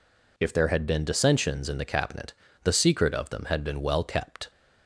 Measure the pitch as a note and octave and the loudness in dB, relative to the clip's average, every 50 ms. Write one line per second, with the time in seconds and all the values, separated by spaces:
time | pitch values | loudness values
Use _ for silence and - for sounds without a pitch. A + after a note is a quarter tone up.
0 | _ _ _ _ _ _ _ _ - D#2+ - E2 D#2+ D#2+ F2+ E2 D#2 D#2 D#2+ D#2 | _ _ _ _ _ _ _ _ -4 0 2 2 2 2 2 0 0 0 -2 0
1 | D2+ D#2 D#2 - - C#3 D3 C3+ - - C#2+ C#2 C2+ C#2+ C#2+ C2+ C#2+ - - C#2+ | 0 -2 0 2 4 4 4 4 2 -2 -2 -4 -6 -6 -4 -6 -6 -4 -4 -4
2 | - - - - - - - _ _ _ _ _ _ F#2 F2+ - - E3+ D#3 - | -4 -4 -10 -12 -12 -14 -16 _ _ _ _ _ _ 0 2 4 4 4 4 4
3 | F2 D2+ - - - - - - - - E2 D2+ D2 D2 C#2+ C#2+ C#2 C#2+ C#2+ D#2+ | 2 0 2 -2 -6 -6 -8 -10 -4 -2 -2 -2 -2 -4 -4 -2 -2 0 0 0
4 | - - - D#2+ - - _ - - - _ _ _ _ _ _ _ | 0 0 -2 -4 -4 -4 _ -14 -14 -14 _ _ _ _ _ _ _